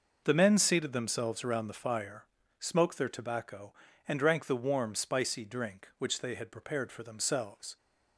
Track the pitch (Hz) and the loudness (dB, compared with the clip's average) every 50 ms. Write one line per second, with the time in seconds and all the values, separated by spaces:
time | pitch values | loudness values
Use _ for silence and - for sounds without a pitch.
0 | _ _ _ _ _ - 147 160 185 208 208 196 - - 180 170 156 143 123 123 | _ _ _ _ _ 2 6 8 8 8 8 6 6 6 4 2 2 0 -2 -2
1 | 117 107 - - 120 117 110 - - 123 117 113 110 104 101 - - 127 120 110 | -2 0 -2 -2 -2 -2 -4 -4 -2 0 0 0 -2 -4 -8 -6 -4 -2 -2 -2
2 | 101 98 104 110 - _ _ _ _ _ _ _ - - - 170 170 170 - - | -2 -6 -12 -16 -18 _ _ _ _ _ _ _ -10 0 4 4 4 4 2 -4
3 | 139 117 - - 110 120 117 117 - - - 98 101 101 _ - - - - _ | -4 -4 -4 -6 -4 -4 -4 -4 -4 -6 -14 -14 -14 -16 _ -20 -20 -20 -20 _
4 | _ - 156 143 131 156 165 147 - - 135 120 120 135 139 135 120 110 104 - | _ -4 -2 4 4 4 4 2 0 -2 -2 0 0 0 0 0 0 -2 -2 -6
5 | - - 139 131 123 - - 131 110 101 110 123 120 104 95 95 - - _ _ | -4 0 0 0 0 0 -2 -6 -8 -8 -4 -4 -4 -4 -6 -14 -20 -20 _ _
6 | 131 120 - - - 127 113 95 113 104 - 107 _ - 151 143 123 110 - - | -4 -4 -4 -4 -4 -6 -6 -8 -10 -12 -12 -16 _ -6 -4 -4 -4 -4 -8 -14
7 | 113 113 110 107 - - 151 131 113 101 - _ - - - _ _ _ _ _ | -14 -14 -6 -2 0 0 0 0 -2 -6 -12 _ -16 -16 -16 _ _ _ _ _
8 | _ _ _ | _ _ _